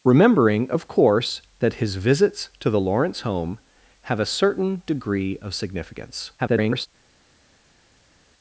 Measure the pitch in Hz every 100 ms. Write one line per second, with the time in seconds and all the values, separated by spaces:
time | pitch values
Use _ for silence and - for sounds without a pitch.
0 | 131 131 226 202 113 104 131 156 - -
1 | 127 104 - - _ _ 117 - 110 95
2 | 107 143 208 - - _ 127 104 95 104
3 | 170 196 120 92 82 104 _ _ _ _
4 | - 110 104 - 196 190 190 185 - 147
5 | 110 101 95 - 101 - 92 95 80 -
6 | - - - _ 127 113 107 120 - _
7 | _ _ _ _ _ _ _ _ _ _
8 | _ _ _ _